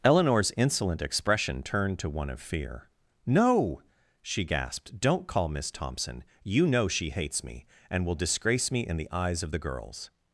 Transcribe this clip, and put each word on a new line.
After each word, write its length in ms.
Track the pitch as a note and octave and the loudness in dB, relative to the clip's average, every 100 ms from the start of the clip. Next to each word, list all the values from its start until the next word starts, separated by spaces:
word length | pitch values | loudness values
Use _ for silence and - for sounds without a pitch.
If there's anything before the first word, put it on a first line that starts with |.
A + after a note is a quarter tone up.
Eleanor's 480 | C3 E3+ D#3+ A2+ G2 - | 8 6 6 4 4 2
insolent 420 | C3+ - G2 E2+ | 2 2 0 0
expression 640 | C#2+ - - G#2 - C2+ | -2 -2 2 2 2 -4
turned 380 | - G2+ G2 F#2 | -2 0 0 -2
to 100 | D#2+ | -4
one 220 | D2+ C#2+ | -4 -4
of 100 | B1 | -6
fear. 480 | - D#2+ C2 A#1+ - _ _ _ - | -6 -6 -6 -10 -16 _ _ _ 2
"No," 560 | D3 B3 A#3+ G#2+ C#2+ _ _ _ _ | 4 6 4 2 -4 _ _ _ _
she 200 | - - | -6 -4
gasped, 560 | E2+ D2 B1+ - - G#2+ | 0 -2 -2 -8 -12 -2
"don't 280 | B2+ F3+ - | 0 0 0
call 200 | G2+ E2 | 0 0
Miss 220 | D2 - | -2 -6
Thompson. 540 | - C2+ B1+ - B1 - _ | -8 -8 -6 -8 -8 -14 _
You 220 | F#2+ A2+ | -2 2
know 220 | E3+ B2 G2 | 4 4 2
she 240 | - D#2+ | 0 -4
hates 320 | C#2 D2+ - | -4 -4 -4
me, 240 | B1 A#1 - - _ | -8 -14 -18 -20 _
and 160 | F2+ | -2
will 120 | F2 | 0
disgrace 560 | D#2+ E2+ - A2 B2 - | 0 0 0 0 0 0
me 160 | B2+ A2+ | -2 -2
in 100 | E2 | -4
the 100 | D2+ | -4
eyes 320 | F2 F2+ E2 | -4 -2 -2
of 100 | E2 | -4
the 80 | D#2+ | -4
girls." 500 | D2+ B1+ G1+ - - _ _ | -6 -8 -10 -16 -18 _ _